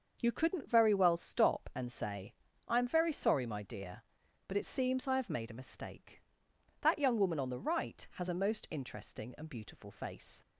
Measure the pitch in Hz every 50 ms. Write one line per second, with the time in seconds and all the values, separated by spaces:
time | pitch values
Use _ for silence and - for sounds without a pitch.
0 | _ _ _ _ - 233 - - 320 330 - 311 - 214 - 233 226 214 208 190
1 | 190 175 170 170 - - - - 226 160 - - _ - - 131 123 123 - -
2 | - 104 101 101 95 104 _ _ _ _ _ _ _ - 233 247 247 240 - 320
3 | 330 339 294 - - 233 165 135 123 117 110 104 101 - 117 101 98 90 92 123
4 | _ _ _ _ _ _ _ _ _ - 190 202 185 - - - 254 254 262 262
5 | - 269 262 262 247 - 156 120 113 110 113 120 127 - - - 117 95 92 -
6 | _ - - - _ _ _ _ _ _ _ _ _ _ _ _ - 302 339 -
7 | 285 262 240 220 202 175 170 147 135 127 127 127 185 285 349 302 151 117 - -
8 | - - - - 180 175 170 180 196 202 220 - - - - 147 127 - - 104
9 | - - - - 110 123 - - 156 156 143 113 107 - - - - 101 - -
10 | - 101 95 - - - - - - _ _